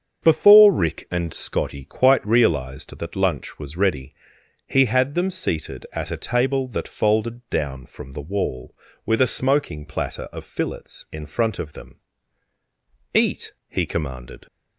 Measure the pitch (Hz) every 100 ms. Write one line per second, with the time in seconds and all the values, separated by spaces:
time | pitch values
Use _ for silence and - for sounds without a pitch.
0 | _ _ 165 147 202 208 208 120 82 -
1 | - 90 82 - - 90 73 71 67 -
2 | 131 135 107 120 110 73 65 69 - 78
3 | 85 95 95 76 - - 73 80 98 76
4 | 65 _ - _ _ _ _ 135 120 127
5 | 135 151 190 - - 80 - 65 - 82
6 | 78 80 - 120 131 135 131 98 - -
7 | 107 110 113 120 _ 82 71 67 64 -
8 | 67 71 73 101 82 64 65 _ - _
9 | - 113 127 - 131 143 - 76 73 -
10 | 71 - 67 82 - - 156 67 - -
11 | - 78 76 - 113 107 78 65 60 -
12 | _ _ _ _ _ _ _ _ _ _
13 | _ - 233 - - _ _ - 85 87
14 | 71 64 62 62 - _ _